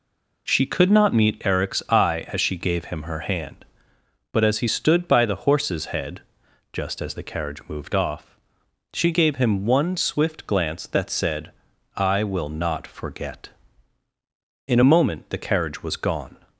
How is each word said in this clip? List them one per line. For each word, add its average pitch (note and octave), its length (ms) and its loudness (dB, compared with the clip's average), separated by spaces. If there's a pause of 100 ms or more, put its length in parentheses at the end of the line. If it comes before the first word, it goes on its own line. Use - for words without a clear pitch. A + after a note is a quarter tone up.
(480)
She - 160 2
could F3+ 240 2
not G#3 240 6
meet A2 320 2
Eric's F#2+ 440 0
eye F2+ 400 2
as - 120 -4
she - 160 -2
gave F2 280 -2
him D#2 180 -6
her D#2+ 160 -6
hand, D#2+ 460 -6 (640)
but A2 140 2
as G#2+ 140 2
he A#2 100 -2
stood E3+ 400 2
by B2 180 4
the G#2+ 120 -2 (100)
horse's C#3 400 0
head, D2 340 -6 (520)
just - 280 -6
as D2+ 140 -6
the E2 80 -8
carriage D2 460 -6
moved D2+ 260 -6
off, E2 400 -2 (580)
she - 180 0
gave D#3 260 2
him G#2+ 280 2
one D3 300 2
swift - 500 -2
glance E2+ 420 0
that - 220 -2
said, D#2 420 -4 (440)
"I G2 300 2
will F2+ 240 -2
not D#2 380 -4
forget." - 640 -10 (1160)
In A#2+ 140 4
a B2 40 8
moment C3+ 460 4
the G2 80 -6
carriage E2 460 -2
was D#2 120 -4
gone. D2+ 420 -4 (220)